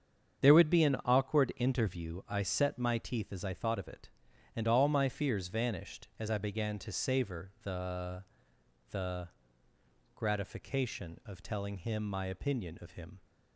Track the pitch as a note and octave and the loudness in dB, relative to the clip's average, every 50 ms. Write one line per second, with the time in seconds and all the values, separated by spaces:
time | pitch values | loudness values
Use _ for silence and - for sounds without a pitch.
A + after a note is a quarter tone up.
0 | _ _ _ _ _ _ _ _ - C#3 D3+ E3 E3+ D3+ E3 E3+ D#3+ D3 C3+ - | _ _ _ _ _ _ _ _ 8 10 10 10 8 8 6 4 6 4 2 0
1 | - B2+ B2 C3+ B2+ - - D3+ C3+ A#2 - - A#2+ B2+ - - A2+ F#2+ F2 F2 | 2 4 4 4 4 4 2 2 2 2 0 0 0 0 2 2 0 0 -2 -4
2 | E2 E2 E2 F#2 - - G2+ G2+ G2+ - - - C#3+ C#3+ - - B2 A#2+ A#2+ A#2 | -6 -6 -6 -8 -8 -4 -4 -2 -2 -2 0 0 0 0 0 -2 -2 -2 -2 -2
3 | - - B2+ A2+ G#2 _ G2+ F2+ F#2+ F#2+ F#2 - - A2+ A2+ G#2 F#2 - - - | -4 -4 -4 -4 -4 _ -6 -6 -6 -6 -6 -2 -2 -2 -2 -2 -6 -10 -12 -14
4 | - - _ _ _ - - - - - _ A#2 G#2+ A2+ A#2 B2+ C#3 D3 D3 C#3+ | -16 -20 _ _ _ -20 -20 -20 -20 -10 _ -2 2 4 4 4 4 4 4 2
5 | C#3 C3 - - D3 C#3 A2+ G2 F2+ F2+ F#2+ A2 A#2+ B2 G#2+ E2+ F2 - - - | 2 0 0 -2 -2 0 0 0 -2 -2 -2 -2 0 0 -2 -4 -8 -10 -14 -16
6 | - - _ - A2+ G#2+ A2 G#2 G2 G#2 G2 A2 G#2+ G#2+ G#2 G2+ - A2 - - | -18 -20 _ -6 -2 -2 -2 -2 -2 -2 -2 -2 -2 -2 -4 -4 -6 -8 -6 -4
7 | - - C3 C3+ B2 F#2+ F#2 E2 F2+ F#2+ _ _ _ G2+ F#2 F2+ F#2 F#2 F2+ F2+ | -2 0 0 0 0 -2 -4 -8 -8 -12 _ _ _ -4 -4 -2 -2 -4 -4 -4
8 | F2+ F2+ F2+ F#2 - _ _ _ _ _ _ _ _ _ _ _ _ _ - G2 | -4 -6 -8 -10 -12 _ _ _ _ _ _ _ _ _ _ _ _ _ -6 -4
9 | F#2 F#2 F2+ F2+ F2 F2 _ _ _ _ _ _ _ _ _ _ _ _ _ _ | -2 -2 -4 -4 -6 -10 _ _ _ _ _ _ _ _ _ _ _ _ _ _
10 | _ _ _ - A#2 G#2+ G#2 G2 F#2+ - - - - - - C3+ C3 A#2 - - | _ _ _ -4 -2 0 0 0 -2 -6 -8 -12 -8 -4 -2 -2 -2 -2 -4 -8
11 | F#2 D#2+ E2 - _ - F#2+ - - - A2 G2+ G2+ G2+ G2+ F#2 E2 A#2 A2 G#2+ | -8 -8 -10 -12 _ -12 -12 -12 -6 -4 -4 -2 -2 -4 -6 -4 -4 -2 -2 -2
12 | G#2+ G#2 G2 F#2+ F#2+ F#2+ F#2+ - - C#3 C#3 B2 F#2+ E2 E2 - F#2 - - - | -2 -2 -2 -2 -4 -4 -6 -4 -2 -2 -2 -2 -4 -6 -8 -10 -14 -12 -12 -12
13 | E2+ E2+ F#2 F#2+ _ _ _ _ _ _ _ | -12 -12 -14 -18 _ _ _ _ _ _ _